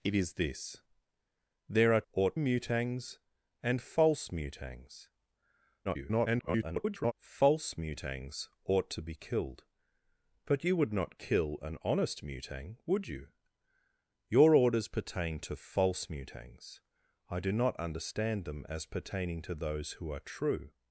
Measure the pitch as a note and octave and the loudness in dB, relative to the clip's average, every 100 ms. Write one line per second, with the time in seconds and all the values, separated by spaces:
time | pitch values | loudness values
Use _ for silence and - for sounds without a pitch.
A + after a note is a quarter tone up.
0 | G#2+ G2+ F2 - D#2 - - - _ _ | 2 2 0 -2 -4 -4 -12 -14 _ _
1 | _ _ _ _ _ _ - G#2 A2+ A2 | _ _ _ _ _ _ 0 4 6 6
2 | - - F#2+ - C#3 B2 - A#2 B2 B2 | 2 2 2 2 2 0 0 -2 0 -4
3 | - - _ _ _ _ B2 B2 - - | -8 -16 _ _ _ _ -2 -2 -2 4
4 | D#3+ D3+ - E2+ C#2+ - C2 B1 B1 - | 4 4 -4 -6 -6 -8 -12 -12 -16 -20
5 | - _ _ _ _ _ _ _ G2+ C#2+ | -20 _ _ _ _ _ _ _ -4 -4
6 | C#2 A2 A2 A#2+ - A2 E2 E2+ G#3+ G3+ | 0 2 2 0 0 0 0 -2 -4 0
7 | A#2 - - - C#3 D#3 - - D#2+ D2 | -2 -2 -16 4 4 4 -4 -6 -6 -4
8 | C#2+ C2+ C2+ - - _ - F#2+ - - | -6 -6 -8 -12 -14 _ 0 0 0 -8
9 | E2 D#2+ - A#2 D2 B1+ _ _ _ _ | -8 -12 -4 -4 -4 -10 _ _ _ _
10 | _ _ _ _ - C#3 - F3+ B2+ G#2 | _ _ _ _ -2 0 2 2 2 2
11 | E2+ - - G2 D#2 D2+ D2+ D#2 D#2 D#3 | -2 -6 0 2 2 -4 -6 -4 0 0
12 | F#2 - D2 C2 - C2+ D#2 A2+ - G3+ | 0 -4 -8 -8 -8 -10 -10 -12 -2 -2
13 | F#3 C2 C2+ _ _ _ _ _ _ _ | -2 -10 -10 _ _ _ _ _ _ _
14 | _ _ _ A2+ D#3 D3+ B2 A#2 G#2 - | _ _ _ 6 8 8 6 4 0 -4
15 | - F#2 E2+ D#2 - F2 - - F#2+ F2+ | -4 -4 -2 -4 -6 -8 -4 2 2 2
16 | - D2+ C2+ - A#1 - - - _ _ | -8 -10 -10 -14 -16 -18 -20 -20 _ _
17 | _ _ _ F2 F#2+ G#2+ B2 - E2 D#2 | _ _ _ -2 0 2 0 0 -6 -6
18 | - - A2 G#2+ D#2+ D2+ - D#2+ - F#2+ | -6 -4 -2 -2 -4 -8 -6 -8 -6 -8
19 | - G2 F2+ E2 - D#2+ D#2 D2+ D2+ - | -6 -4 -4 -4 -6 -6 -4 -4 -6 -8
20 | D#2 C#2+ - - D3+ F2+ C#2 _ _ | -8 -8 -10 -4 -2 -2 -6 _ _